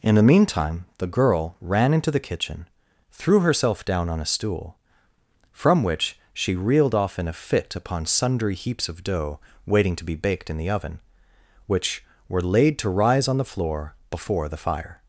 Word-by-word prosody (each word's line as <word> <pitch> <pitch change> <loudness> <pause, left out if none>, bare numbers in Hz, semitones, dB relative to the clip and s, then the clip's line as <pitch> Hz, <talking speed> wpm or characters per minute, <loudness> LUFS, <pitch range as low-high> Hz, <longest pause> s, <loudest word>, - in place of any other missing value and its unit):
In 110 -1 +5
the 105 - +7
meantime 110 - +5
the 90 -1 -6
girl 95 -9 +2
ran 105 - +3
into 160 0 +2
the 140 -3 -1
kitchen, 85 - -6 0.5
threw 200 +5 +3
herself 140 - +1
down 90 -3 -1
on 80 -1 -4
a 75 - -7
stool, - - -3 0.8
from - - +3
which - - -1 0.2
she 95 - -2
reeled 125 +7 +3
off 100 -2 -1
in 90 - -3
a 80 - -6
fit - - -2
upon 85 -3 -7
sundry 110 - +1
heaps 115 +4 -4
of 85 +2 -12
dough 80 -6 -4 0.3
waiting 100 -3 +3
to - - -10
be 85 - -5
baked 95 +4 -3
in 80 - -5
the 85 +5 -4
oven, 105 -3 -5 0.7
which - - -1 0.3
were 90 -1 -1
laid 120 - +3
to 105 - -2
rise 120 +8 +3
on 130 - +1
the 135 -2 -2
floor 75 -4 -5 0.2
before 75 - -4
the 80 +1 -11
fire. - - -5
95 Hz, 185 wpm, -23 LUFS, 85-125 Hz, 0.8 s, the